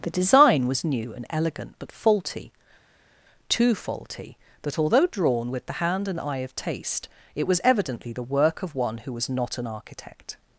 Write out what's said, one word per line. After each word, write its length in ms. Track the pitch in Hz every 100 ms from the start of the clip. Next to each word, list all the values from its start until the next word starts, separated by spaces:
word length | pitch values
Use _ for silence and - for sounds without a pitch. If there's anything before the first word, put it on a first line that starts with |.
The 80 | 170
design 560 | 180 185 262 285 151
was 180 | 123 135
new 300 | 165 127 117
and 140 | - 117
elegant, 460 | 156 165 - - -
but 140 | 139
faulty; 640 | - 220 214 - - - _ _ _ _ _ _ _ _ _ _
too 260 | - 240 214
faulty, 640 | - 104 - - 101 - _ _
that 160 | 147 151
although 260 | 156 233 349
drawn 460 | 208 156 120 117
with 160 | 147 -
the 60 |
hand 340 | - 170 190 202
and 120 | 170
eye 180 | 147 135
of 180 | - -
taste, 520 | - 117 - - - _ - -
it 80 |
was 180 | 151 175
evidently 500 | 254 233 - 120 120
the 100 | 113
work 400 | 123 139 156 -
of 100 | 175
one 240 | 143 120 110
who 160 | -
was 160 | 120 -
not 300 | 127 123 -
an 80 | 120
architect. 680 | 107 - - - - - - _